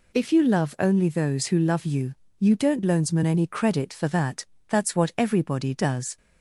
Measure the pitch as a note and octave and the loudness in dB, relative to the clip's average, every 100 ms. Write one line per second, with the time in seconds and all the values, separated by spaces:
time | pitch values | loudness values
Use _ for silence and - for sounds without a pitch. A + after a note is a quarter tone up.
0 | _ B3+ A#3+ E4 C#4+ F#3+ D#3 - F#3+ G3 | _ -4 2 2 4 2 0 -2 0 2
1 | F3 D#3+ D3 C#3 - E3+ D#3+ E3+ D#3+ C#3+ | 2 0 -2 -2 0 0 2 0 -2 -4
2 | C3 - - _ G3+ G#3+ C#4+ C#4+ F#3+ E3+ | -4 -10 -20 _ 2 4 2 0 0 0
3 | D#3 E3 D#3+ E3 E3+ - A3+ D3+ C3 - | 2 0 2 0 0 0 0 0 -4 -6
4 | D#3 F3 C3+ - - - _ G#3+ G3+ F3+ | -2 0 -2 -6 -16 -20 _ -2 -2 -2
5 | E3 - A#3 G#3 D#3 C3+ C3+ C3 D3+ B2+ | -2 -2 0 0 0 -4 -4 -2 -2 -2
6 | B2 - _ _ | -8 -14 _ _